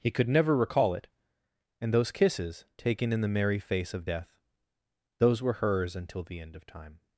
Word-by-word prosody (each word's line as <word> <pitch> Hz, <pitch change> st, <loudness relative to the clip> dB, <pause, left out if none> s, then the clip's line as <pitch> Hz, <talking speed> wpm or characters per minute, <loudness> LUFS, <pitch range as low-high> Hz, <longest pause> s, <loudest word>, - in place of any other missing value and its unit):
He 120 Hz, -, +1 dB
could 125 Hz, +1 st, +1 dB
never 155 Hz, +2 st, +5 dB
recall 115 Hz, -2 st, +3 dB
it; -, -, -11 dB, 0.7 s
and 115 Hz, 0 st, -3 dB
those 120 Hz, 0 st, +3 dB
kisses, 90 Hz, -, 0 dB
taken 120 Hz, 0 st, -1 dB
in 110 Hz, -, 0 dB
the 105 Hz, -, 0 dB
merry 100 Hz, 0 st, +1 dB
face 95 Hz, -2 st, -4 dB
of 90 Hz, -1 st, -8 dB
death, 85 Hz, -1 st, -7 dB, 0.8 s
those 120 Hz, +1 st, +4 dB
were 125 Hz, -2 st, 0 dB
hers 95 Hz, -4 st, -1 dB
until 90 Hz, +1 st, -8 dB
the 85 Hz, 0 st, -12 dB
end 80 Hz, -1 st, -15 dB
of 80 Hz, -, -17 dB
time. 75 Hz, -3 st, -18 dB
100 Hz, 190 wpm, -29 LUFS, 90-120 Hz, 0.8 s, never